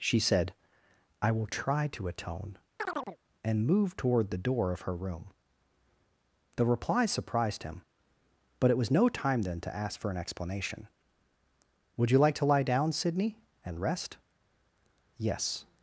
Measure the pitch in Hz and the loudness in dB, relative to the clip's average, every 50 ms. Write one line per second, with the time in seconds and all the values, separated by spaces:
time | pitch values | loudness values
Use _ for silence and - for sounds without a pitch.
0 | - - - 113 - - 107 92 82 90 - _ _ _ _ _ _ _ _ _ | 0 2 2 2 4 4 4 4 2 0 -4 _ _ _ _ _ _ _ _ _
1 | _ _ _ _ - 113 113 113 110 104 - - - 139 143 151 147 - - - | _ _ _ _ 0 0 2 0 -2 -4 -6 -4 0 0 0 0 0 -2 -4 -4
2 | 98 90 87 - - - 85 87 92 98 95 - _ _ _ _ 415 370 339 294 | -6 -6 -6 -6 -8 -8 -8 -6 -8 -10 -12 -14 _ _ _ _ -10 -8 -6 -8
3 | - 202 165 _ _ _ _ _ - 113 110 107 110 127 180 208 208 185 - - | -8 -10 -14 _ _ _ _ _ -2 -2 0 2 2 4 4 4 4 0 -2 -2
4 | - 127 123 117 107 101 - 92 92 127 131 120 98 90 90 - - - 90 85 | 0 2 4 4 2 2 -2 -4 -2 -2 0 2 0 0 -2 -2 -4 -6 -4 -4
5 | 92 95 87 82 87 98 - _ _ _ _ _ _ _ _ _ _ _ _ _ | -4 -6 -6 -8 -10 -16 -20 _ _ _ _ _ _ _ _ _ _ _ _ _
6 | _ _ _ _ _ _ _ _ _ _ _ - 120 117 120 113 - - 196 240 | _ _ _ _ _ _ _ _ _ _ _ 0 2 2 2 0 0 0 0 0
7 | 240 208 - - - - - 117 117 110 - - - 82 85 92 _ _ _ _ | 0 0 -2 -4 -6 -2 -2 0 0 0 -2 -6 -10 -10 -10 -12 _ _ _ _
8 | _ _ _ _ _ _ _ _ _ _ _ _ - 123 123 127 120 104 131 170 | _ _ _ _ _ _ _ _ _ _ _ _ 4 4 4 4 2 2 4 4
9 | 240 123 - - - 139 131 120 98 92 87 87 - - - 101 104 101 - - | 4 4 2 0 -2 0 0 0 0 -2 -4 -6 -6 -6 -6 -4 -6 -6 -6 -6
10 | - 104 92 90 85 - - - 87 87 98 101 95 - - - - - _ _ | -6 -4 -4 -4 -6 -6 -6 -6 -6 -4 -4 -6 -6 -8 -10 -12 -14 -20 _ _
11 | _ _ _ _ _ _ _ _ _ _ _ _ _ _ _ _ _ _ _ - | _ _ _ _ _ _ _ _ _ _ _ _ _ _ _ _ _ _ _ 0
12 | 120 113 123 135 147 151 151 - 147 143 143 139 135 127 123 131 151 160 156 - | 2 6 6 6 6 6 4 2 2 4 4 4 4 2 2 2 2 0 -2 0
13 | - 175 165 185 202 226 214 - _ _ _ _ _ 90 82 82 90 117 180 - | -2 -2 0 0 -2 -2 -4 -8 _ _ _ _ _ -10 -6 -2 -2 -2 -2 -2
14 | - - - - _ _ _ _ _ _ _ _ _ _ _ _ _ _ _ _ | -8 -12 -14 -18 _ _ _ _ _ _ _ _ _ _ _ _ _ _ _ _
15 | _ _ _ - 107 107 85 - - - - - - _ _ _ | _ _ _ -4 -2 -2 -2 -2 -4 -6 -6 -10 -12 _ _ _